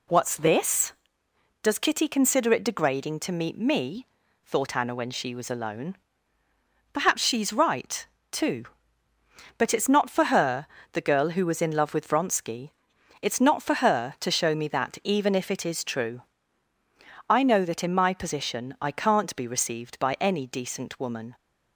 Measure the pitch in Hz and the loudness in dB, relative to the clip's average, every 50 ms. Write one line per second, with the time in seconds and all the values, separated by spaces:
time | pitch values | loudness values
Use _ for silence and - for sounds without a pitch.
0 | _ _ 170 170 - - - - 151 160 180 247 - - - - - - - _ | _ _ 2 2 4 2 -4 2 4 4 4 4 2 0 0 0 -2 -4 -6 _
1 | _ _ _ _ _ _ _ _ _ _ _ _ - 220 214 - - 311 294 - | _ _ _ _ _ _ _ _ _ _ _ _ -2 -2 -2 0 -2 -2 0 0
2 | 330 285 - 277 262 - - 269 226 233 226 - 196 240 202 - 160 139 135 135 | -2 0 2 2 2 4 4 2 4 4 2 2 2 -4 0 2 0 0 0 0
3 | 135 151 156 151 - - 180 170 165 165 - - 220 262 311 196 127 127 175 247 | -4 -6 -6 -6 -6 -6 -4 -4 -4 -4 -4 -2 0 0 0 0 -2 -4 -8 -12
4 | - _ _ _ _ _ _ _ _ _ - 147 135 - - 127 123 120 123 123 | -14 _ _ _ _ _ _ _ _ _ -2 -2 -2 0 -2 -4 -2 -2 -4 -6
5 | 120 123 123 - - 127 120 123 120 - 127 120 117 107 104 113 131 175 190 _ | -6 -6 -6 -8 -8 -8 -8 -10 -8 -8 -6 -6 -6 -8 -8 -8 -8 -10 -10 _
6 | _ _ _ _ _ _ _ _ _ _ _ _ _ _ _ _ _ _ _ 285 | _ _ _ _ _ _ _ _ _ _ _ _ _ _ _ _ _ _ _ 2
7 | - 294 - 220 - - - 226 208 - 208 233 320 311 143 101 - _ - - | 2 2 2 2 0 0 0 0 -2 0 2 2 2 2 2 -4 -6 _ -10 -10
8 | - _ _ _ _ _ - - 320 285 160 117 117 - _ _ _ _ _ _ | -10 _ _ _ _ _ -4 -2 -2 -2 -2 -4 -8 -14 _ _ _ _ _ _
9 | _ _ _ _ _ _ _ - - - _ _ 233 - - 220 - - 269 294 | _ _ _ _ _ _ _ -20 -20 -20 _ _ 0 0 0 0 2 4 4 4
10 | - 254 - - 311 - 262 202 156 131 123 131 143 _ - - - _ _ 170 | 4 4 2 0 2 4 4 4 4 4 0 -4 -8 _ -20 -20 -20 _ _ -4
11 | - - 147 139 143 170 165 190 185 165 165 - 170 160 156 151 151 147 - 156 | 0 2 4 4 2 2 0 0 0 0 0 0 0 0 2 0 0 2 0 -4
12 | - - 151 156 180 175 - - _ - 113 120 135 147 _ _ _ _ _ _ | 0 2 0 0 0 0 -4 -6 _ -8 -10 -10 -12 -16 _ _ _ _ _ _
13 | _ _ _ _ - 151 - - 247 285 302 - - - 294 - 262 220 156 120 | _ _ _ _ -4 -4 0 4 4 4 4 2 0 -2 0 4 4 4 4 2
14 | 117 135 - _ - 190 165 - 180 160 156 156 151 151 - 135 127 - - - | -2 -6 -10 _ -4 -2 0 2 2 2 2 0 -2 -2 -2 -2 -2 -2 -8 -8
15 | _ - 202 208 190 208 196 190 180 - 196 - - 170 165 - - - - 143 | _ 0 0 2 2 2 2 2 0 -2 -6 -4 -4 -4 -4 -4 -6 -4 -4 -2
16 | 117 113 120 123 - _ _ _ _ _ _ _ _ _ _ _ _ _ _ _ | -4 -4 -6 -12 -18 _ _ _ _ _ _ _ _ _ _ _ _ _ _ _
17 | - - - - - - 202 247 269 262 226 196 185 170 165 - - 175 180 185 | -20 -20 -20 -20 0 2 2 4 6 6 4 4 4 0 -2 -2 -2 0 2 2
18 | 185 185 185 _ 190 160 - 143 - - - 117 120 131 135 _ - 147 - - | 2 2 0 _ -6 -6 -6 -4 -6 -6 -6 -6 -8 -10 -8 _ -6 -6 -6 0
19 | - 220 208 214 202 - - - 127 113 123 - - - 117 117 120 120 - - | 2 4 4 4 2 -2 -8 -8 -8 -6 -4 -4 -4 -4 -6 -8 -10 -14 -6 -2
20 | 131 131 135 _ 185 196 196 151 131 123 - 135 123 - - - - - - _ | -2 -2 0 _ 0 0 0 -2 -4 -6 -8 -8 -8 -8 -8 -10 -10 -10 -8 _
21 | 135 123 117 113 110 120 120 _ _ _ _ _ _ _ _ | -6 -6 -6 -8 -10 -12 -16 _ _ _ _ _ _ _ _